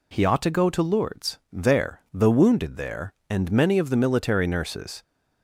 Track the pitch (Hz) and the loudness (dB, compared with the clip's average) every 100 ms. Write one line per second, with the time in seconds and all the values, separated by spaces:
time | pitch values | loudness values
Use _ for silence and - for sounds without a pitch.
0 | _ - 92 127 170 165 180 175 165 214 | _ 0 0 2 0 0 0 0 -2 -2
1 | 151 - - - _ 92 87 135 - - | -4 -6 -10 -10 _ -2 2 2 0 -10
2 | _ 92 110 117 208 233 78 65 67 57 | _ 2 4 6 4 4 -2 -8 -10 -10
3 | 87 _ _ 104 87 110 170 196 151 123 | -12 _ _ -4 0 2 2 0 0 0
4 | 127 127 - 101 90 87 82 - - - | 2 0 0 0 0 -2 -4 -10 -14 -16
5 | _ _ _ _ | _ _ _ _